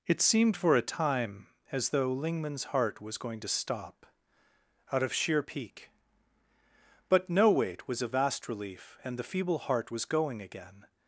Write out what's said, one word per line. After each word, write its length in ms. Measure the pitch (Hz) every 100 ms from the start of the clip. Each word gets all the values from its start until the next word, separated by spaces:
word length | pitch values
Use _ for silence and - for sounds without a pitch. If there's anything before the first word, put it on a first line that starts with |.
| -
It 140 | 170
seemed 360 | - 220 226 202
for 180 | 175
a 60 | 131
time 640 | - - 156 131 113 101 - _ _
as 200 | 135 -
though 240 | 143 131
Lingman's 520 | 131 156 165 151 143
heart 360 | - 135 113 -
was 160 | 107 -
going 240 | 120 113
to 80 | 107
stop, 580 | - - 113 90 _ - _ _ _ _ _ _ _ _
out 100 | 131
of 100 | 127
sheer 300 | - - 156
pique. 500 | 143 147 110 - - _ _ _ _ _ _ _ _ _ _ _ _
But 200 | 185 185
no 220 | 175 220
weight 360 | 160 104 87 -
was 140 | 123
a 60 | 117
vast 400 | 131 139 - -
relief, 500 | 107 101 92 - -
and 140 | 131 123
the 60 |
feeble 360 | - 185 180 156
heart 340 | - 123 -
was 140 | 117
going 380 | - 156 156 113
again. 440 | 95 98 90 98 - _